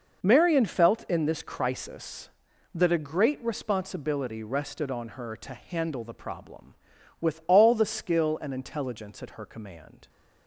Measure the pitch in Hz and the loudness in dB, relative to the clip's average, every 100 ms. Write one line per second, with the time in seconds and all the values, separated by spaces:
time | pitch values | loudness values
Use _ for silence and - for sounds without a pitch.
0 | _ _ 185 262 349 302 208 - 170 220 | _ _ 4 6 6 4 2 4 4 4
1 | - 170 151 160 - - 131 131 - - | -2 0 0 -2 -8 -4 -2 -2 -10 -14
2 | - - - _ _ _ _ 165 170 170 | -14 -16 -18 _ _ _ _ 2 2 2
3 | 143 165 233 294 233 208 - 190 185 175 | 0 2 2 2 -6 -6 -2 -2 -2 -6
4 | 143 143 127 110 107 135 143 - 139 120 | -2 -2 -2 -6 -2 -4 -4 -6 -4 -4
5 | 117 - 117 110 - 123 - 170 165 131 | -6 -8 -8 -8 -10 -14 -6 -4 -2 -4
6 | 113 110 120 87 - 67 69 - _ _ | -8 -10 -8 -10 -12 -18 -20 -20 _ _
7 | - _ 165 - - 190 226 233 214 - | -20 _ -2 -2 6 8 8 6 0 -2
8 | - 165 156 156 143 131 131 151 131 113 | 0 2 2 -2 -4 -6 -6 -6 -4 -6
9 | 104 - 117 - 104 - 104 82 78 - | -12 -12 -14 -12 -12 -12 -12 -14 -18 -20
10 | - _ _ _ | -20 _ _ _